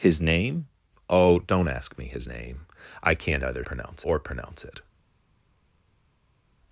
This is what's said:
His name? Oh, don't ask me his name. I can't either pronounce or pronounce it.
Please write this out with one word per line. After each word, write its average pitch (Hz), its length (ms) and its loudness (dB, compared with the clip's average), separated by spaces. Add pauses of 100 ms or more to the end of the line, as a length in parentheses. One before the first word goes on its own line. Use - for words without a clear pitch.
His 82 180 6
name? 98 460 0 (460)
Oh, 90 260 8
don't 90 300 0
ask 64 280 -6
me 62 100 -12
his 62 220 -10
name. 62 420 -12 (360)
I 85 140 4
can't 73 260 -2
either 62 220 -4
pronounce - 440 -10
or 82 160 2
pronounce - 440 -10
it. - 180 -16 (1900)